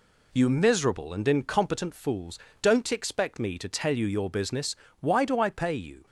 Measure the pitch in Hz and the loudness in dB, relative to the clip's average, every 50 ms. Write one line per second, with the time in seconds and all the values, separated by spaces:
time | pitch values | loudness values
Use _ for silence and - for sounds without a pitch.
0 | _ _ _ _ _ _ - 127 127 123 131 147 185 226 240 185 143 123 95 78 | _ _ _ _ _ _ 2 2 4 4 4 4 4 4 4 4 2 0 0 0
1 | 76 78 87 104 107 135 147 143 127 - - 208 202 - 165 - 180 170 - - | -6 -6 -6 0 2 2 2 2 0 0 0 0 0 0 -2 -4 -4 -8 -8 -6
2 | - 147 117 95 87 85 - - - - _ _ - 202 226 247 233 - 247 220 | -4 -4 -4 -4 -6 -10 -14 -16 -20 -20 _ _ 4 4 4 4 2 -2 -6 -4
3 | - - - - 190 - - - 117 101 90 87 - 92 - - - 151 143 120 | -4 -6 -2 -2 -2 -2 -2 -4 -4 -4 -4 -6 -8 -8 -6 -2 -2 0 0 0
4 | 113 104 98 104 98 95 92 101 98 - - 131 147 - - _ - - _ _ | 0 0 0 0 -2 -2 -2 -2 -2 -2 -4 -4 -4 -6 -10 _ -16 -20 _ _
5 | - 139 185 240 277 269 262 233 220 208 - - 170 175 160 120 87 73 69 65 | 0 2 2 2 2 2 0 0 0 -2 -2 -4 -4 -2 -2 -4 -6 -10 -14 -18
6 | - _ | -20 _